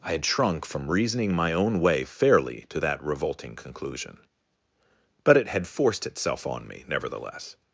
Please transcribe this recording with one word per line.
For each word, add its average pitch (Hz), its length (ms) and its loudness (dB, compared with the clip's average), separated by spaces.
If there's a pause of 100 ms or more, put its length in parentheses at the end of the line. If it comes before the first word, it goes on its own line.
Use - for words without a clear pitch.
I 92 80 -6
had 80 160 -2
shrunk 92 400 0
from 69 260 -6
reasoning 110 440 0
my 85 180 0
own 95 280 2
way 78 240 4
fairly 67 640 2
to - 100 -4
that 71 240 -2
revolting 71 520 -4
conclusion. - 640 -12 (1040)
But 143 140 8
it 123 120 2
had 92 200 -2
forced - 380 0
itself - 400 -6
on 60 220 -6
me, 50 200 -16
nevertheless. 64 680 -6 (180)